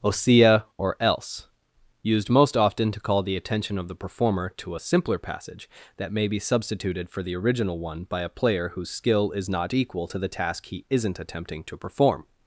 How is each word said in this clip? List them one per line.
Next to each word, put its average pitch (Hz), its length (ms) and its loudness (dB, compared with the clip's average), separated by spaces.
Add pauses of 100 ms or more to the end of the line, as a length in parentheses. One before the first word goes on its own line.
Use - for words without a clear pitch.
Ossia 110 600 6 (140)
or 92 220 -2
else; - 480 -2 (540)
used 107 280 0
most 135 280 6
often 107 340 2
to 104 80 -6
call 101 220 2
the 95 160 -2
attention 104 400 -2
of 90 100 -4
the 82 60 -10
performer 104 640 -2
to 87 180 -8
a 82 60 -6
simpler 147 380 0
passage - 500 -12 (300)
that 98 160 -6
may 107 120 0
be 104 140 -2
substituted 98 680 -2
for 98 120 -6
the 90 140 -4
original 101 420 0
one 82 260 -8
by 90 180 -4
a 87 80 -4
player 90 400 0
whose 90 200 -8
skill 104 420 2
is 98 180 -4
not 87 240 -2
equal 92 340 -2
to 92 140 -6
the 95 80 -2
task 87 380 -6
he 92 220 -10
isn't 110 300 0
attempting 85 460 -10
to - 120 -14
perform. - 500 0 (200)